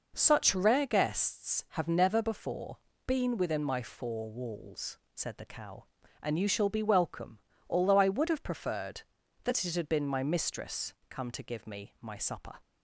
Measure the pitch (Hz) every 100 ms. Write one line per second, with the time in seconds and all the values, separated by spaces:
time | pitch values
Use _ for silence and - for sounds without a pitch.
0 | _ - - 302 - 190 196 262 277 208
1 | 120 - - - - - - - 156 165
2 | 185 220 220 - - - - - _ _
3 | - 262 247 226 175 151 147 127 117 -
4 | 120 113 110 113 123 107 104 95 - -
5 | _ - 120 107 107 - 104 98 - _
6 | - _ - 156 196 - 202 214 214 196
7 | 170 - - 110 _ _ - 180 185 196
8 | 190 202 320 320 - 165 - 107 98 -
9 | - _ _ _ - 254 180 165 156 156
10 | 143 135 139 147 - - 113 - - _
11 | _ - 123 120 110 113 - 101 101 _
12 | 113 104 - 113 - - _ _